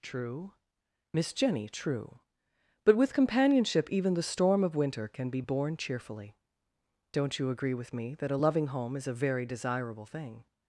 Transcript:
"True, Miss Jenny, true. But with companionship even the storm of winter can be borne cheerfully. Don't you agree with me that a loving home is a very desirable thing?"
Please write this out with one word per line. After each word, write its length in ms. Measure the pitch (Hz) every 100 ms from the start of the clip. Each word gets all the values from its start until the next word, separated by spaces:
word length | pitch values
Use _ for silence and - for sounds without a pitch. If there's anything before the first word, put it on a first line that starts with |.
"True, 520 | - 127 120 135 196 _ _ _ _ _ _
Miss 200 | 156 165
Jenny, 360 | - 269 143 104
true. 500 | - 165 127 - - _ _ _ _ _ _
But 120 | -
with 180 | 214 269
companionship 760 | - 262 226 269 277 214 165 151
even 240 | 196 185
the 80 | 170
storm 400 | 165 - 185 196
of 120 | 185
winter 320 | 151 143 127 107
can 220 | - 127
be 120 | 131
borne 360 | 123 135 143
cheerfully. 640 | 160 - 123 - 107 104 _ _ _ _ _ _ _ _
Don't 280 | 151 143 -
you 100 | 131
agree 240 | 123 135
with 200 | 123 120
me 220 | 120 117
that 160 | 147 143
a 60 |
loving 320 | 139 151 160 147
home 300 | 135 120 139
is 100 | 131
a 60 |
very 320 | 120 143 127
desirable 600 | 123 123 127 123 120 110
thing?" 400 | 107 156 139 113 - _